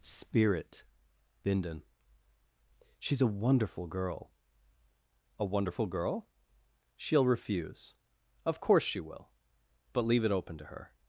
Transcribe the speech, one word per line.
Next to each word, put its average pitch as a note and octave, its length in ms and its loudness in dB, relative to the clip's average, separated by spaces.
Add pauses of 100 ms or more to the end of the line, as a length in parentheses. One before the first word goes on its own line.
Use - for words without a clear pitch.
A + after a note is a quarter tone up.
"Spirit!" - 800 0 (600)
Bindon. E2+ 400 -2 (1120)
"She's C3 240 -2
a B2+ 60 6
wonderful G#2+ 580 2
girl F2+ 460 -6 (1040)
a G#2 80 -2
wonderful G2 400 -2
girl!" F#2+ 420 -4 (680)
"She'll C#3+ 320 2
refuse." F#2 680 -2 (520)
"Of D#3+ 140 -2
course F#3+ 240 4
she - 160 -4
will. - 300 -12 (640)
But A#2 120 2
leave A2+ 200 4
it G#2 60 2
open F#2 260 -2
to D2+ 100 -14
her. - 280 -16 (140)